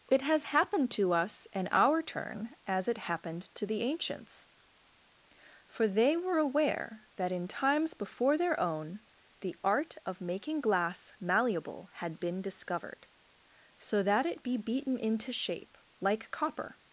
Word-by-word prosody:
It 265 0 +5
has 310 +1 +4
happened 295 -3 +3
to 190 -4 +3
us 170 +4 +2
in 190 -1 -2
our 315 +4 +6
turn 225 -7 -7
as 190 +2 0
it 235 - +1
happened 170 -2 -5
to 210 - -3
the 220 +1 -1
ancients. 290 +8 -1 1.2
For 225 - +1
they 230 +10 +4
were 350 -1 0
aware 285 -7 +1
that 180 -2 -1
in 180 -1 -3
times 285 +9 +2
before 245 +8 +1
their 345 -2 +1
own 165 +3 -2 0.4
the 185 -3 -5
art 215 +12 +1
of 185 0 -6
making 195 - -3
glass 180 -7 +1
malleable 195 -1 0
had 170 -2 -6
been 175 +1 -3
discovered, 190 -2 -3 0.7
so 205 -2 +2
that 205 -2 +3
it 170 - -4
be 250 0 -1
beaten 250 +4 -2
into 225 +2 -1
shape 245 - -1 0.2
like 210 +3 0
copper. 310 0 -4
215 Hz, 150 wpm, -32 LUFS, 185-275 Hz, 1.2 s, our